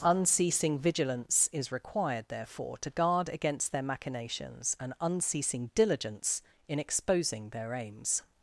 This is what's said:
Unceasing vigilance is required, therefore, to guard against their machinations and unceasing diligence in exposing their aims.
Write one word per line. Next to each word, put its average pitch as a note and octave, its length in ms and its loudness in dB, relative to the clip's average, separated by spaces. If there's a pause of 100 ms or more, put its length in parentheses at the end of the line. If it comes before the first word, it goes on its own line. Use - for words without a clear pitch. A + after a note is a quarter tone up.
Unceasing F3 760 4
vigilance C3 720 2
is C#3 180 -2
required, B2+ 560 -2
therefore, - 520 -8
to - 100 -6
guard F3 400 2
against D3 420 -2
their C3+ 120 -2
machinations B2+ 960 -6
and B2+ 220 -6
unceasing D#3 760 -2
diligence C#3 680 2 (280)
in D3 100 -2
exposing D3 720 0
their A2+ 240 -6
aims. A2+ 500 -4 (200)